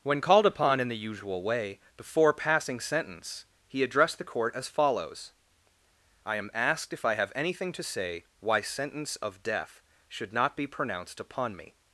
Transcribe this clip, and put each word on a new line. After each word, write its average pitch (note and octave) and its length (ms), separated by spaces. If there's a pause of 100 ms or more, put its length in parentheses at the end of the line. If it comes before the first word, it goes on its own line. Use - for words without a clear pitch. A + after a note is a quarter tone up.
When C#3+ 160
called G3+ 280
upon C#3 320
in B2 80
the A#2 100
usual G2+ 460
way, G#2 360 (160)
before D3+ 380
passing D3+ 460
sentence, - 680 (220)
he C3 160
addressed C#3 340
the - 140
Court A#2 240
as B2+ 120
follows: A#2 680 (920)
"I G#2+ 120
am G#2 160
asked C#3 400
if - 100
I A2 120
have G2+ 200
anything F3 380
to - 100
say F2 400 (160)
why G#2+ 220
sentence C#3+ 560
of G2 260
death G2+ 380 (260)
should G2+ 240
not A#2+ 240
be C#3+ 120
pronounced G2 520
upon A2+ 340
me. D#2 220 (180)